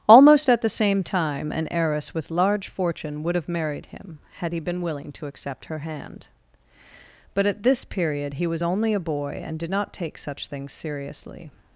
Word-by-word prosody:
Almost 285 +4 +11
at 240 -2 +6
the 225 - +2
same 200 -2 +3
time 155 -5 -1
an 160 0 -2
heiress 155 -3 0
with 160 0 -5
large 190 +4 +2
fortune 155 -4 -4
would 175 +2 -1
have 175 -4 -1
married 160 -4 -3
him 170 -6 -15 0.2
had 170 -2 -4
he 170 - -2
been 175 +2 -4
willing 155 -4 -5
to 150 - -9
accept 140 -1 -8
her 155 -1 -6
hand. 155 -1 -9 1.1
But 200 0 +2
at 205 0 -1
this 260 +1 +3
period 145 -6 -3
he 175 +4 -1
was 165 0 -2
only 210 +6 +1
a 205 - +1
boy 145 -4 -4
and 160 0 -7
did 165 +2 -5
not 200 +2 -2
take 170 -4 -6
such 145 -1 -5
things 140 -1 -9
seriously. 145 -3 -8
165 Hz, 195 wpm, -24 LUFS, 150-195 Hz, 1.1 s, Almost